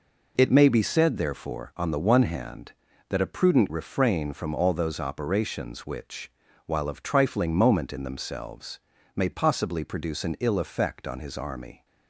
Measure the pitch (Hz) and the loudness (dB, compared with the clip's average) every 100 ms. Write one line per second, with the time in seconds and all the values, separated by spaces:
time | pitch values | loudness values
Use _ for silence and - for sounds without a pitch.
0 | _ _ _ - 127 135 143 113 101 160 | _ _ _ 2 6 8 8 6 2 2
1 | 160 113 76 69 71 58 58 - 85 76 | 2 2 -4 -4 -8 -8 -10 -4 -2 0
2 | 90 127 98 80 58 55 - - _ _ | 4 4 4 -2 -8 -12 -16 -20 _ _
3 | _ 92 92 - 180 143 101 80 - - | _ -2 -2 2 4 4 2 -2 -6 0
4 | 131 87 73 71 80 71 90 85 82 78 | 2 2 -2 -4 -6 0 0 2 -2 -2
5 | 69 71 73 101 113 - 60 58 - 64 | -6 -6 -2 -2 -2 -6 -10 -10 -8 -10
6 | - - - _ _ _ - 80 71 71 | -10 -16 -16 _ _ _ -6 -4 -4 -6
7 | - 139 135 107 82 82 120 95 67 67 | -2 0 0 0 0 4 4 4 0 -6
8 | 65 65 - 60 57 57 - - _ _ | -8 -8 -10 -10 -10 -14 -16 -18 _ _
9 | _ - 92 - 160 - 95 82 76 82 | _ -2 -2 2 0 0 -2 -4 -4 -6
10 | 80 76 90 78 120 98 80 - 90 - | -4 -4 -4 -2 0 0 -2 -2 -4 -4
11 | 69 64 71 - 71 65 60 - _ _ | -10 -8 -8 -8 -8 -8 -12 -18 _ _